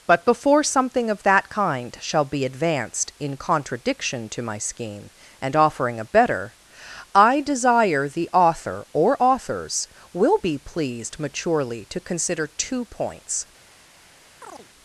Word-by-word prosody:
But 175 -1 +5
before 280 +6 +4
something 255 -4 +1
of 210 -1 -3
that 195 -1 +5
kind 150 - -3
shall 155 -2 +1
be 140 -1 -3
advanced 135 +2 -2
in 140 -1 -7
contradiction 145 - -3
to 125 - -7
my 110 -3 -7
scheme, 105 -2 -8 0.3
and 135 +2 -4
offering 150 -7 +2
a 110 - -8
better, 225 - +2 0.6
I 225 +9 +7
desire 235 - +2
the 170 +4 -5
author 165 -3 +2
or 275 - +3
authors 265 - +1 0.3
will 435 - +4
be 155 - -2
pleased 125 -6 -7
maturely 140 - -3
to 180 - -8
consider 170 -3 -3
two 245 - -4
points. - - -5
165 Hz, 130 wpm, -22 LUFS, -, 0.6 s, I